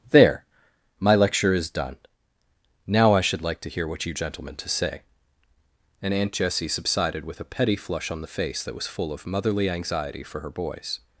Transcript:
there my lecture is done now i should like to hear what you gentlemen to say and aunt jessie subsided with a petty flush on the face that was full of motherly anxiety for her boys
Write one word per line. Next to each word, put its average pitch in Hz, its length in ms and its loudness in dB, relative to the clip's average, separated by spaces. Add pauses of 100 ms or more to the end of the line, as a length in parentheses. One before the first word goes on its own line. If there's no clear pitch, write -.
there 107 360 8 (540)
my 101 140 6
lecture 101 400 4
is 87 160 0
done 67 280 -6 (880)
now 107 260 6
i 95 80 6
should 87 220 -2
like 82 180 -4
to 82 80 -10
hear 82 180 -4
what 80 180 -6
you 82 100 -6
gentlemen 76 400 -8
to - 120 -12
say - 340 -4 (1000)
and 98 120 -2
aunt 101 200 0
jessie 90 340 -2
subsided 82 560 -4
with 82 160 -10
a - 60 -8
petty 110 300 0
flush - 340 -6
on 82 120 -6
the 80 60 -10
face - 360 -6
that - 100 -8
was - 140 -10
full 80 260 -6
of - 140 -10
motherly 101 420 0
anxiety 78 540 -4
for - 160 -10
her 76 100 -8
boys - 520 -8 (180)